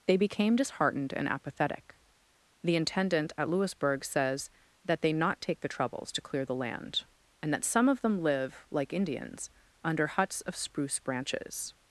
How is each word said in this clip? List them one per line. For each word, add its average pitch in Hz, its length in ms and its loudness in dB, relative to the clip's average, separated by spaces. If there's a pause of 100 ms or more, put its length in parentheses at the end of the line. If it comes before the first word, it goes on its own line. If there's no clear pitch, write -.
They 190 100 6
became 208 380 4
disheartened 143 580 0
and 143 140 -2
apathetic. - 680 -4 (680)
The 170 120 2
Intendant 165 640 2
at 151 120 0
Louisbourg 151 540 0
says 139 460 -2 (340)
that 165 180 0
they 160 120 4
not 160 280 2
take - 200 -2
the 151 60 -4
troubles - 440 -4
to - 100 -6
clear 135 240 -4
the 127 100 -4
land, - 480 -4 (380)
and 151 120 0
that - 100 0
some 240 260 4
of 269 120 2
them 208 200 0
live, 135 480 0
like 143 240 -2
Indians, - 560 -4 (340)
under 160 240 2
huts - 340 0
of - 140 -8
spruce - 440 -4
branches. - 760 -4 (160)